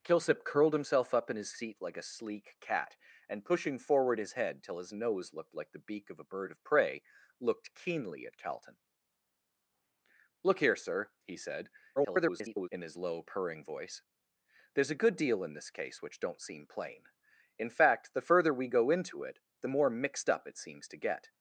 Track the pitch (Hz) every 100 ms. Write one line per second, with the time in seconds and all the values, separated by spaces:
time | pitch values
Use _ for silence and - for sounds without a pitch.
0 | - 170 - 147 - 143 156 151 143 139
1 | 123 120 - 110 101 - 113 104 90 85
2 | - - 113 104 - _ - 95 - -
3 | - - - 104 - 175 156 127 - 139
4 | 131 113 98 127 98 71 - 92 110 104
5 | 117 98 85 - 80 80 78 85 - 104
6 | - 82 76 95 92 80 - 147 87 71
7 | _ - _ _ 120 - - - - 170
8 | 104 71 58 _ 90 60 - _ _ _
9 | _ _ _ _ _ _ _ _ _ _
10 | _ _ _ _ 185 185 135 98 - 90
11 | 104 _ - 87 - 73 - - _ 135
12 | 143 180 165 175 107 104 90 90 85 87
13 | 87 82 - 98 90 78 73 69 85 -
14 | _ _ _ _ _ _ _ - 135 147
15 | 226 180 143 104 85 73 - - 69 -
16 | 76 - 92 85 - 80 73 - 82 -
17 | _ _ _ _ _ - 117 - 151 117
18 | - 135 - 175 160 127 127 120 120 175
19 | - - 65 - _ _ 131 139 139 117
20 | 139 - - 80 - - - 71 - 78
21 | 110 82 - _